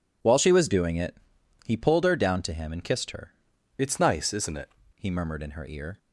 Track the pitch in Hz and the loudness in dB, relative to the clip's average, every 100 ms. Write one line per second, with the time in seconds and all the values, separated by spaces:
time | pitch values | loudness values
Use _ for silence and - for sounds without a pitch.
0 | _ _ 113 135 190 180 131 95 87 85 | _ _ 4 6 6 4 4 2 2 -2
1 | 87 - _ _ _ _ - 113 151 165 | -4 -8 _ _ _ _ -4 0 2 4
2 | 180 160 95 92 - 80 78 82 - 127 | 2 2 0 0 -4 -8 -6 -8 -4 -4
3 | - - - _ _ _ _ - 135 - | -4 -12 -16 _ _ _ _ -6 -6 2
4 | 170 82 - 104 - 76 - _ _ _ | 2 2 -4 -4 -6 -6 -10 _ _ _
5 | 98 90 82 78 73 73 67 76 76 95 | -4 -4 -4 -6 -10 -10 -12 -10 -10 -12
6 | _ | _